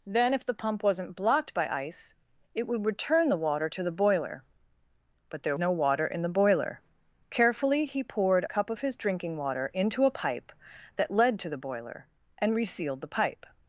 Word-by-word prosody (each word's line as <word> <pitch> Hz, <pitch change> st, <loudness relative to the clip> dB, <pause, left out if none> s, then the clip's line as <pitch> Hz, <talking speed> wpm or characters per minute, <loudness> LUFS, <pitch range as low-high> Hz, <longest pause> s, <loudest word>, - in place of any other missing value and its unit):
Then, 240 Hz, +5 st, +3 dB
if 265 Hz, -1 st, 0 dB
the 245 Hz, -, -3 dB
pump 215 Hz, -1 st, -3 dB
wasn't 185 Hz, -3 st, 0 dB
blocked 255 Hz, +11 st, +2 dB
by -, -, 0 dB
ice, -, -, -2 dB, 0.4 s
it 230 Hz, -, -2 dB
would 230 Hz, -3 st, -2 dB
return 310 Hz, +10 st, +2 dB
the -, -, +4 dB
water 155 Hz, -1 st, 0 dB
to 180 Hz, +3 st, -5 dB
the 175 Hz, -, -1 dB
boiler. 195 Hz, -1 st, +1 dB, 0.8 s
But -, -, -11 dB
there 140 Hz, -, 0 dB
no 175 Hz, +1 st, +1 dB
water 155 Hz, -3 st, +2 dB
in 170 Hz, -, -5 dB
the 170 Hz, -, -1 dB
boiler. 200 Hz, +2 st, +3 dB, 0.5 s
Carefully 275 Hz, +5 st, +3 dB
he 275 Hz, -2 st, -4 dB
poured 190 Hz, -6 st, +2 dB
cup 205 Hz, 0 st, -2 dB
of 225 Hz, -1 st, -4 dB
his 275 Hz, -2 st, -2 dB
drinking 180 Hz, -6 st, -3 dB
water 135 Hz, -2 st, -3 dB
into 215 Hz, +8 st, +2 dB
a 270 Hz, -, +5 dB
pipe -, -, -5 dB, 0.4 s
that -, -, -1 dB
led 230 Hz, +1 st, +4 dB
to 180 Hz, -3 st, -2 dB
the 150 Hz, -, -5 dB
boiler, 130 Hz, -3 st, -9 dB, 0.3 s
and 210 Hz, +2 st, +1 dB
resealed 170 Hz, -, -1 dB
the -, -, -9 dB
pipe. -, -, -1 dB
200 Hz, 190 wpm, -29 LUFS, 170-235 Hz, 0.8 s, a